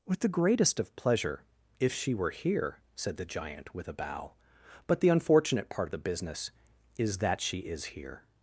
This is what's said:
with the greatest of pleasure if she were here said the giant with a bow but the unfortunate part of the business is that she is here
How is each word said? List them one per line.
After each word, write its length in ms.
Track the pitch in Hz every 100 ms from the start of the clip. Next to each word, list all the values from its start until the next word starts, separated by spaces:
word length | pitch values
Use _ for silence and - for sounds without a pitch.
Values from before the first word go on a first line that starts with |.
with 140 | - 185
the 80 | 214
greatest 520 | 170 175 233 214 -
of 160 | 104
pleasure 480 | - 127 117 82 69 _ _ _ _
if 140 | 127
she 200 | - -
were 180 | 113 85
here 500 | - 165 196 - - _
said 220 | - - 78
the 80 |
giant 480 | 80 - 78 76 -
with 140 | 90 82
a 60 |
bow 400 | 73 73 71 - _ _ _ - - -
but 120 | -
the 100 | 180
unfortunate 600 | 165 - 156 - 120 -
part 200 | - 85
of 40 |
the 60 | 76
business 540 | 92 87 85 76 - _ _ _ _ -
is 220 | 110 92
that 220 | 101 90
she 180 | - 92
is 260 | - 80
here 380 | - - 67 65 _ _